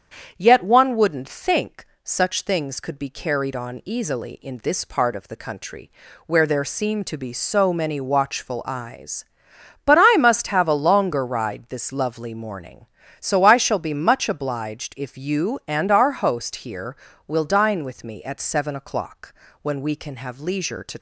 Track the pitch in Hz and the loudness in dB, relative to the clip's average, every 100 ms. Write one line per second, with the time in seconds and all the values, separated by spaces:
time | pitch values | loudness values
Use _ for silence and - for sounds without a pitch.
0 | _ - - _ 196 247 185 240 262 226 | _ -20 -20 _ 6 6 8 6 6 2
1 | 202 147 - - - 359 110 - - _ | 2 0 -10 -6 0 0 -2 -12 -20 _
2 | - - 185 - - 185 139 127 - 143 | -10 -2 0 0 -2 -2 -2 -8 -10 -8
3 | 135 - 165 143 135 131 123 123 - 233 | -10 -6 -2 -2 -2 -4 -8 -10 -6 -4
4 | 175 127 113 - 135 127 - 185 - - | -2 -4 -6 -10 -12 -6 -4 -4 -4 0
5 | 123 104 _ 117 - 101 - 67 - _ | 0 -2 _ -14 -10 -10 -12 -14 -18 _
6 | - - - 165 151 147 143 - 214 214 | -20 -20 0 2 4 2 -2 -4 -2 -2
7 | - 147 127 120 - 208 190 175 156 147 | -4 -8 -8 -8 -2 2 2 2 -2 -4
8 | 131 139 135 - - 120 - 131 117 127 | 0 0 0 -6 -6 -6 -6 -8 -8 -14
9 | 147 - - _ _ - - _ - 311 | -14 -14 -14 _ _ -20 -20 _ 4 6
10 | 415 427 240 190 - 190 165 147 156 202 | 8 8 6 4 0 0 2 2 4 4
11 | 196 147 123 120 110 113 120 127 - 139 | 4 -2 -2 -2 -2 -6 -10 -10 -6 -2
12 | 127 120 117 113 113 95 82 - - _ | -2 -4 -10 -8 -8 -10 -12 -20 -20 _
13 | - - - 190 196 240 - 202 156 143 | -20 -14 0 6 8 6 4 -2 -2 0
14 | 175 262 - 170 131 120 110 110 - - | 2 2 0 -4 -4 -4 -6 -8 -12 -8
15 | 139 - 135 147 185 277 - 151 190 208 | -10 -8 -2 0 0 -4 -4 -2 2 4
16 | 277 262 175 120 - - - 92 107 - | 4 2 0 0 -6 -12 -10 -8 -10 -12
17 | - _ - 156 151 196 214 196 139 - | -20 _ -4 -2 2 2 2 0 -6 -10
18 | 117 107 - 139 - 151 147 139 - 123 | -12 -10 -10 -8 -4 -4 -4 -8 -6 -6
19 | 90 - - _ - _ 147 143 143 147 | -6 -14 -20 _ -20 _ -6 -4 -4 -4
20 | 156 127 127 123 151 196 165 104 - - | -8 -10 -12 -8 -6 -4 -6 -8 -10 -12